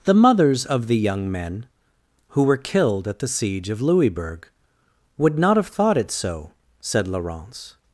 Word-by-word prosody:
"The 195 - +5
mothers 175 - +5
of 125 -4 -3
the 120 -1 +2
young 100 -2 -2
men, 90 +5 -8 0.6
who 140 - +1
were 140 0 +4
killed 125 - -1
at 105 -1 -6
the 135 - -5
siege 105 -7 -3
of 110 +3 -6
Louisbourg, 85 - 0 0.7
would 155 +1 +2
not 195 +6 +4
have 210 -3 +1
thought 210 +1 +1
it - - -2
so," 80 -5 -6 0.3
said 105 -3 -1
Laurence. 85 -4 -9
115 Hz, 165 wpm, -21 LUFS, 95-155 Hz, 0.7 s, The